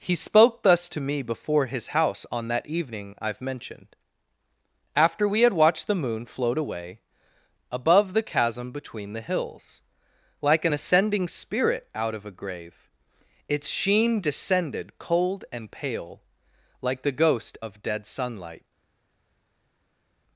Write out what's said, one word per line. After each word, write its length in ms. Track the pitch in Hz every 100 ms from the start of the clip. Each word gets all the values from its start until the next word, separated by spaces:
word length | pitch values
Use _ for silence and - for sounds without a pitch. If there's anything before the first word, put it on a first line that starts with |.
'He 120 | -
spoke 480 | 175 - 214 233 240
thus 260 | 202 175 -
to 120 | 147
me 200 | 139 147
before 460 | 117 117 - 151 127
his 220 | 123 -
house 360 | 156 147 98 -
on 160 | 117 117
that 180 | 117
evening 500 | - 165 135 107 101 98
I've 220 | 107 104
mentioned 560 | 131 131 - - 98 _ _ _ _ _ _ _ _ _ _ 143
after 320 | 165 - 208
we 140 | 214
had 120 | 240
watched 340 | 185 156 170 -
the 140 | 196
moon 220 | 131 110
float 340 | 120 - 120 135
away 440 | 127 90 87 107 _ _ _ _ _ _ _
above 440 | 127 139 185 196
the 100 | 190
chasm 480 | - 147 120 117 123
between 400 | 139 - 110 101
the 160 | 110 110
hills 540 | 180 87 - - - _ _ _ _ _ _
like 220 | 143 160
an 100 | 165
ascending 560 | 147 - 180 208 196 180
spirit 600 | - - 220 208 95 _ 110
out 180 | 113
of 120 | 107 101
a 60 |
grave; 600 | 92 98 90 85 _ _ _ _ _ _ _ -
its 200 | 147 -
sheen 520 | - 190 208 233 226
descended, 800 | 160 - - 185 165 104 87 _
cold 460 | - 170 180 190 -
and 200 | 120 110
pale, 500 | - 139 110 85 98 _ _ _ _ _ _
like 220 | 127 131
the 160 | 143 127
ghost 400 | 160 123 - -
of 200 | 113 -
dead 240 | 113 107
sunlight. 600 | 101 - 127 110 85 82 _ _ _ _ _ _ _ _ _ _ _ _ _ _ _ _ _